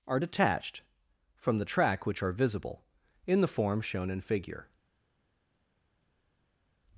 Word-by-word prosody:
are -, -, +1 dB
detached -, -, +1 dB, 0.5 s
from 115 Hz, -, 0 dB
the 100 Hz, -, -1 dB
track 95 Hz, -1 st, +2 dB
which 105 Hz, -1 st, -3 dB
are 95 Hz, -1 st, 0 dB
visible 105 Hz, -1 st, -2 dB, 0.4 s
in 185 Hz, +2 st, +4 dB
the 180 Hz, -, +5 dB
form 105 Hz, -6 st, 0 dB
shown 95 Hz, -4 st, -4 dB
in 95 Hz, 0 st, -4 dB
Figure. 100 Hz, -3 st, -5 dB
105 Hz, 120 wpm, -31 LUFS, 95-115 Hz, 0.5 s, the